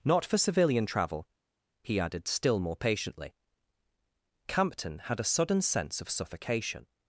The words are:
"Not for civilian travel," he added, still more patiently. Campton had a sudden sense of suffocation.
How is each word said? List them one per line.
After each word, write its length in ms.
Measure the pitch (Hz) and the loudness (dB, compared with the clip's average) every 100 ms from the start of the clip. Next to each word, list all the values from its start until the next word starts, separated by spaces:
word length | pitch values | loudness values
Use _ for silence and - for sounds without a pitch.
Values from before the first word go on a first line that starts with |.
"Not 220 | 139 170 | 4 2
for 140 | - 208 | 2 2
civilian 480 | - 190 170 120 107 | 4 4 4 4 2
travel," 400 | 104 82 78 - _ _ _ _ _ | 0 -2 -4 -10 _ _ _ _ _
he 160 | - 101 | -2 0
added, 280 | 82 85 - | 0 -4 -4
still 320 | - 143 107 | 0 2 2
more 160 | 87 85 | 0 -2
patiently. 580 | 117 107 - - 73 _ _ _ _ _ _ _ _ _ _ _ - | 0 0 -4 -10 -14 _ _ _ _ _ _ _ _ _ _ _ -4
Campton 520 | - 190 - 82 78 | 0 0 -2 -8 -8
had 160 | - 120 | -4 -2
a 100 | 110 | 0
sudden 300 | - 165 196 | 0 2 2
sense 400 | - - 76 - | 2 -2 -2 -8
of 80 | - | -8
suffocation. 800 | - - 85 - - - - - _ | -6 -6 -8 -2 -2 -2 -10 -16 _